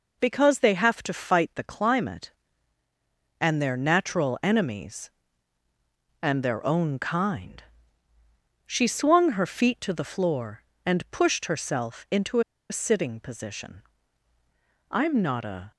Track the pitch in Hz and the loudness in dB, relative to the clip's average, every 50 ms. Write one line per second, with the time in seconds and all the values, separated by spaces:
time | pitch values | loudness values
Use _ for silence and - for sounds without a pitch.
0 | _ _ _ _ - 247 - - 285 285 277 - - 220 196 175 220 233 - - | _ _ _ _ -2 -2 2 4 4 4 6 6 4 4 4 4 2 0 0 0
1 | - - 175 - - - 185 175 165 - _ - - - - - 208 226 254 254 | -8 -8 -8 -8 0 4 4 4 4 2 _ -10 -10 -10 -6 -2 0 2 2 2
2 | 170 107 90 - - - _ _ _ _ _ _ _ _ _ _ _ _ _ _ | 0 -4 -8 -10 -16 -20 _ _ _ _ _ _ _ _ _ _ _ _ _ _
3 | _ _ _ _ _ _ _ _ 156 165 156 147 147 135 127 127 135 151 165 185 | _ _ _ _ _ _ _ _ 0 0 2 2 0 0 -2 0 2 2 2 2
4 | - - - 180 151 131 120 - - 185 220 226 185 127 104 101 - 107 - - | 2 0 -2 0 0 0 -2 0 0 2 2 2 2 0 -4 -8 -10 -12 -14 -16
5 | - - _ _ _ _ _ _ _ _ _ _ _ _ _ _ _ _ _ _ | -16 -18 _ _ _ _ _ _ _ _ _ _ _ _ _ _ _ _ _ _
6 | _ _ _ _ - 151 139 139 127 127 113 107 - 135 156 175 170 156 139 127 | _ _ _ _ -2 0 0 0 0 0 -2 0 0 0 2 2 0 0 -2 -4
7 | - - - 170 190 208 190 - 90 - - - - - _ _ _ _ _ _ | -4 -4 -2 -2 0 -2 -2 -6 -8 -14 -18 -20 -20 -20 _ _ _ _ _ _
8 | _ _ _ _ _ _ _ _ _ _ _ _ _ - - - 247 214 - - | _ _ _ _ _ _ _ _ _ _ _ _ _ -8 0 0 0 0 0 0
9 | - 294 330 349 349 330 220 185 185 - - - 247 247 233 _ - - 175 156 | 4 6 6 6 6 4 2 0 -2 -2 0 2 2 2 2 _ -6 -6 -4 -4
10 | 143 - - - 185 175 151 127 117 107 104 - _ _ _ _ _ 180 180 175 | -6 -6 -4 -2 0 0 0 -2 -4 -8 -12 -16 _ _ _ _ _ 0 0 0
11 | - _ - - 349 339 - - - - 165 - - - 147 127 120 117 - - | -2 _ -2 0 2 2 2 -2 -4 -4 -6 -6 -4 -4 -2 -2 -2 -4 -8 -14
12 | - _ 190 202 196 - - 233 226 _ _ _ _ _ - - - - 226 185 | -6 _ -2 -2 -2 0 0 0 0 _ _ _ _ _ -8 -8 0 0 0 0
13 | 170 123 113 110 - - 117 - - 104 101 - - - - 98 _ _ _ _ | 0 -4 -6 -10 -10 -12 -12 -10 -10 -10 -10 -12 -14 -14 -16 -20 _ _ _ _
14 | _ _ _ _ _ _ _ _ _ _ _ _ _ _ _ _ _ _ - 208 | _ _ _ _ _ _ _ _ _ _ _ _ _ _ _ _ _ _ -2 0
15 | 285 339 302 233 185 147 127 120 113 107 95 90 92 107 _ | 0 2 2 2 2 2 0 -2 -4 -6 -8 -10 -12 -14 _